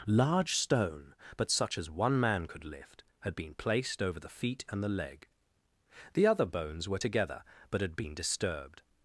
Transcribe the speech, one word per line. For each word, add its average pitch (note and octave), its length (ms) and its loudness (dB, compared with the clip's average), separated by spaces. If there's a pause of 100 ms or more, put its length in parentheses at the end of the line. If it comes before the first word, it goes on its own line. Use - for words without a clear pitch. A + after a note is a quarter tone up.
Large C#3+ 480 6
stone, D#2 580 0 (240)
but D#3+ 140 0
such - 260 0
as E2 120 -6
one A2+ 300 2
man G#2 280 2
could D2+ 200 -14
lift, D2 380 -14 (180)
had F#2+ 140 -4
been D#2 180 -8
placed A2+ 480 -2
over F#2 180 0
the - 100 -14
feet B2 400 -4
and G2+ 140 -2
the G2+ 60 0
leg. D2+ 380 -4 (880)
The G3+ 140 4
other G3+ 180 4
bones E2 420 -4
were G2 120 -2
together, G2+ 460 0 (280)
but G2+ 100 0
had E2 140 -4
been D2+ 180 -6
disturbed. D#2 680 -4 (220)